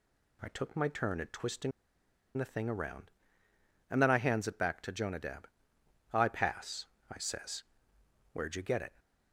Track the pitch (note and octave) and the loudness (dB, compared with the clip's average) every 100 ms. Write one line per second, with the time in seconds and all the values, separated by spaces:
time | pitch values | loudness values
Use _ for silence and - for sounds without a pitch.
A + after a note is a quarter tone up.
0 | _ _ _ _ - - B2+ D#3+ D3 - | _ _ _ _ -12 -4 -4 0 0 2
1 | G#2+ E2+ D#2 - A#2 - C3+ - _ _ | 0 0 -4 -4 -4 -2 -4 -4 _ _
2 | _ _ _ C3 B2+ A2+ A2+ G#2+ D2+ C2+ | _ _ _ -4 -2 -2 -2 -2 -4 -6
3 | - _ _ _ _ _ _ _ _ C3 | -16 _ _ _ _ _ _ _ _ 4
4 | C3+ B2+ B2+ A2+ G#2+ - F2+ - - F#2+ | 6 6 4 2 0 0 0 0 -8 -4
5 | G#2 E2+ D2 C2+ - _ _ _ _ _ | -2 -2 -6 -10 -16 _ _ _ _ _
6 | _ A2+ A2+ - F2 - - - - _ | _ 2 4 4 0 0 -10 -12 -12 _
7 | _ - - - - - - _ _ _ | _ -8 -6 -6 -8 -10 -12 _ _ _
8 | _ _ _ - D#2 F#2 F#2 A#2+ - _ | _ _ _ -4 -4 -4 -2 -2 -2 _
9 | _ _ _ | _ _ _